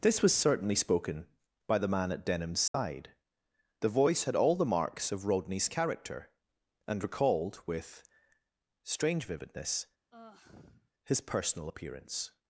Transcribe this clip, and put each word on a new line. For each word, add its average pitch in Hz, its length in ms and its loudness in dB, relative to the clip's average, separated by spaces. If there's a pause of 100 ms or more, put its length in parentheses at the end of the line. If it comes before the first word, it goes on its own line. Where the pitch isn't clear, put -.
This - 220 4
was 196 120 6
certainly 104 380 2
spoken 85 540 0 (400)
by 110 100 2
the 98 120 0
man 92 240 0
at - 120 -6
Denham's 85 360 -2
side. 82 540 -4 (640)
The 113 80 2
voice 139 360 4
had 123 120 0
all 135 180 4
the 165 160 0
marks - 400 -2
of 98 140 -4
Rodney's 95 420 0
character, - 640 -6 (560)
and 101 160 -2
recalled, 101 640 0
with; - 380 -8 (800)
strange 160 400 -2
vividness, - 640 -8 (1160)
his 135 160 0
personal - 480 -6
appearance. - 680 -10 (160)